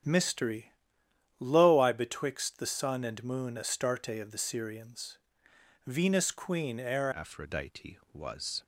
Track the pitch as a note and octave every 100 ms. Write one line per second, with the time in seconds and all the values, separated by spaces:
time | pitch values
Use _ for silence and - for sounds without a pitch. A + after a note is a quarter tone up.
0 | D3+ F3 - - A#2+ A2 - _ _ _
1 | _ _ _ _ B2+ D#3 F3 D#3 B2+ A#2
2 | A#2+ - C#3+ - - - A2+ - C#3 B2+
3 | A#2+ A2 A#2+ C3 B2+ A#2 - - B2+ B2
4 | - A2 G#2+ G#2+ - A#2+ A2 A2 A2+ A#2+
5 | - - _ _ _ - _ _ - C3
6 | F#3 F#3+ - - - E3+ C#3+ A#2 B2+ C3+
7 | C3+ - D2 - D2+ D2+ C#2 - D2+ F#2+
8 | _ - C#2 A1 - -